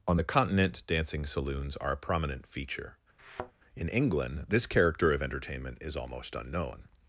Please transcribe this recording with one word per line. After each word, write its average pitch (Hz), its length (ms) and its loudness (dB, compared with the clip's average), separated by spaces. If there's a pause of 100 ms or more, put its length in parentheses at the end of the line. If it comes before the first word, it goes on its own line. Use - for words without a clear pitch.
On 87 100 6
the 85 80 4
Continent 98 640 2
dancing 78 380 -2
saloons 69 500 -4
are 71 160 -2
a 67 60 -2
prominent 76 500 -2
feature; - 500 -10 (800)
in 85 140 -4
England 80 560 0
this 117 220 2
character 85 420 6
of 71 140 2
entertainment 65 580 -8
is - 160 -6
almost 62 380 -8
unknown. 64 520 -6 (220)